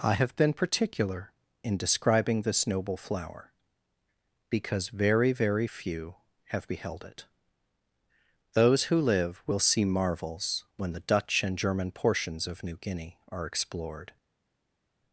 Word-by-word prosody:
I 105 -2 +3
have 125 +3 +1
been 150 -1 +5
particular 110 - -1 0.3
in 110 -4 -2
describing 110 +2 +3
this 110 - +3
noble 95 -2 -2
flower, - - -8 1.0
because 95 -2 -2
very, 110 +4 +3
very 110 -1 +1
few 85 -5 -8 0.4
have - - -5
beheld - - -8
it. - - -16 1.3
Those 120 +4 +6
who 165 -1 +2
live 95 - +1
will 100 - +1
see 105 +1 +5
marvels 90 -4 -2
when 95 -3 -5
the 85 - -9
Dutch 105 +1 +2
and 95 -2 -3
German 95 -2 -1
portions 80 -2 -1
of 90 +1 -10
New 85 -3 -8
Guinea 85 -4 -9
are - - -6
explored. 80 -3 -5
100 Hz, 130 wpm, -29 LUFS, 90-115 Hz, 1.3 s, Those